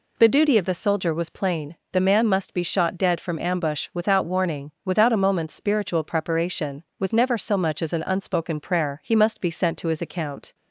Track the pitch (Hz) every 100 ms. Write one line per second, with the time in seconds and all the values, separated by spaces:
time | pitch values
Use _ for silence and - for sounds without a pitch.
0 | _ _ 226 269 311 226 175 180 208 202
1 | 180 156 165 - 190 165 147 - _ 185
2 | 185 208 226 196 - 180 175 196 170 175
3 | 180 170 - 170 175 180 160 151 - 175
4 | 185 196 170 185 180 147 143 _ - 185
5 | 233 214 196 185 160 - - 208 202 165
6 | 151 165 165 165 175 - 147 139 _ _
7 | 190 226 247 233 - 202 165 151 160 165
8 | - 190 - 170 160 151 - 175 147 143
9 | - 220 220 - 170 - 175 160 170 160
10 | 165 - 151 139 - _ _